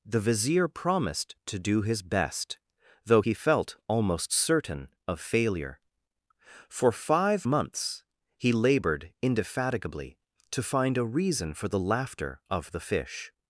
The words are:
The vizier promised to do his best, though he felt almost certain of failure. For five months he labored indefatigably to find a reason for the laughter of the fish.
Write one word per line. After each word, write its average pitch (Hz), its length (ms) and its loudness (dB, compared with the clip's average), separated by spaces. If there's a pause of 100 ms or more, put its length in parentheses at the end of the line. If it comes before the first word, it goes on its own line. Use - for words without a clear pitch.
The 110 160 0
vizier 120 480 2
promised 151 680 -2 (100)
to 101 140 -6
do 104 240 2
his 107 180 -2
best, 90 560 -2 (480)
though 113 160 8
he 107 140 4
felt 139 420 0 (140)
almost 107 420 0
certain 80 580 0 (200)
of 85 100 -4
failure. 92 640 -2 (880)
For 123 240 4
five 185 560 0
months - 580 -2 (320)
he 123 160 2
labored 110 680 2
indefatigably 110 960 -2 (320)
to - 120 -4
find 131 360 0
a 120 80 0
reason 113 480 -2
for 104 160 -6
the 101 100 0
laughter 92 720 -4
of 90 220 -4
the 85 80 -6
fish. - 520 -6 (180)